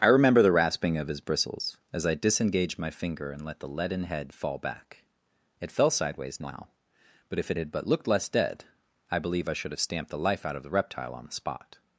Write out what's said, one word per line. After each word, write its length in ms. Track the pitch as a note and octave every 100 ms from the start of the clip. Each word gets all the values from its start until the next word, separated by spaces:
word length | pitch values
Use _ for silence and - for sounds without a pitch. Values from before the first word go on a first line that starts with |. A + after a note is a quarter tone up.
I 40 | G#2+
remember 340 | C3+ C3+ A#2+
the 100 | G2
rasping 460 | E2+ E2 - F2+ D#2+
of 100 | D2
his 140 | D2
bristles 560 | - D2+ - - - - _
as 140 | D#2+ E2
I 80 |
disengaged 640 | D#2 G#2+ - A2 F#2 F2+ -
my 100 | D#2+
finger 420 | - F2 D#2 C#2+
and 140 | C#2+
let 140 | D2+ D2+
the 80 | C#2
leaden 380 | D2 F2+ F#2
head 300 | F2 D#2 C2+
fall 240 | - D#2 C#2
back; 460 | C#2+ - _ - _ _ _ _ _ _
it 120 | F2
fell 180 | - D3
sideways 480 | - D2 D2+ C2+ -
now, 300 | C#2 C2 - _ _ _ _ _ _
but 80 | F2
if 120 | -
it 80 | F2
had 140 | D2+
but 160 | D2+ D2
looked 220 | D#3+ -
less 200 | G#2 -
dead 360 | B2 F2+ - - _ _ _ _
I 120 | F2
believe 280 | E2+ F2 E2
I 40 |
should 180 | D#2+ -
have 80 | D2
stamped 320 | - E2+ D2
the 80 | D2+
life 260 | F2+ G2+
out 120 | F2 C#2+
of 80 |
the 60 | C#2
reptile 440 | F#2+ - - B1
on 120 | B1 A#1+
the 60 |
spot. 460 | - - C2 - - _